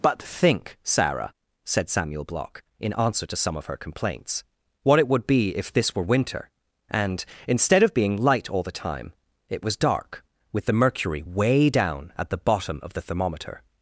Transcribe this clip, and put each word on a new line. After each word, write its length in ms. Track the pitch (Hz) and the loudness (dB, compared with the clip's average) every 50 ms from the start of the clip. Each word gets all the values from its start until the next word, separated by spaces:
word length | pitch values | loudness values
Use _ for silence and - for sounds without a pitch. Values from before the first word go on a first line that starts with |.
"But 180 | - 156 - - | 2 2 0 0
think, 600 | - - - - - 175 123 82 - - - _ _ | -10 -14 -2 2 4 4 4 2 -4 -14 -20 _ _
Sarah," 480 | - - - 90 73 69 60 52 - _ _ _ _ _ _ _ | -2 0 2 2 2 0 -4 -6 -8 _ _ _ _ _ _ _
said 240 | - - - 87 | -2 -2 -2 -2
Samuel 360 | - - - 82 76 76 76 71 | 0 -2 -2 -2 -2 -6 -8 -8
Block, 400 | - 85 78 - - _ - _ _ _ _ | -6 -6 -8 -8 -8 _ -20 _ _ _ _
in 120 | 107 107 - | -6 -4 0
answer 340 | - 117 117 110 - - | 0 0 0 0 -2 -6
to 80 | - 104 | -6 -4
some 200 | - - 90 80 | -2 -2 -2 -2
of 120 | 76 - | -4 -6
her 100 | - 71 | -8 -10
complaints, 640 | - - 82 78 - - 101 69 - - - - - - _ _ _ _ _ _ _ | -8 -10 -12 -8 -4 -4 -4 -4 -6 -10 -8 -10 -10 -10 _ _ _ _ _ _ _
"what 160 | _ 135 143 | _ 6 6
it 100 | 156 147 | 6 6
would 200 | 123 135 123 - | 4 2 0 2
be 280 | - 139 127 107 95 85 | 2 2 4 4 2 -2
if 160 | - 92 - | -4 -6 0
this 220 | _ 120 110 - - | _ 0 0 0 -2
were 80 | 101 | -2
winter, 480 | 87 87 123 131 123 - - - - _ _ _ _ _ _ _ _ _ | 0 2 2 2 2 -2 -6 -10 -12 _ _ _ _ _ _ _ _ _
and, 340 | - 107 104 95 92 90 - - - - - | -2 -2 0 0 -2 -6 -8 -14 -20 -14 -4
instead 360 | - 123 120 - - 190 196 214 | -2 0 0 4 4 6 6 6
of 100 | 214 - | 4 4
being 240 | 127 107 101 101 | 2 2 2 0
light 320 | 101 120 135 135 110 - - | 2 2 2 2 2 -2 -4
all 140 | - 92 87 | -4 -4 -4
the 80 | 92 | -4
time, 420 | - - - 87 73 65 58 - - _ _ _ _ _ _ | -10 -8 -8 -6 -6 -6 -10 -14 -18 _ _ _ _ _ _
it 140 | _ - - | _ -10 -6
was 160 | - 110 - | -4 -4 -2
dark, 480 | _ - 139 98 - - _ - - _ _ _ _ _ _ - | _ 0 0 0 -2 -4 _ -20 -20 _ _ _ _ _ _ -6
with 100 | 107 - | -2 0
the 160 | - 107 113 | 0 2 4
mercury 420 | 123 131 - - - 92 78 73 76 | 2 2 0 -2 -4 -4 -4 -4 -6
'way 420 | 85 87 98 104 117 131 139 151 147 | -6 -2 0 2 4 4 4 4 4
down 440 | 123 127 101 87 76 69 71 - - | 4 2 0 0 -2 -6 -10 -12 -8
at 140 | - 82 - | -8 -4 -4
the 80 | 92 87 | -6 -2
bottom 400 | _ 117 110 101 - - 80 71 - | _ 0 0 2 0 -6 -8 -8 -8
of 100 | 85 - | -8 -10
the 80 | 85 | -10
thermometer!" 640 | - - 87 87 92 90 78 76 - - - - _ _ _ _ | -6 -4 -2 -2 -2 -2 -4 -6 -12 -12 -14 -16 _ _ _ _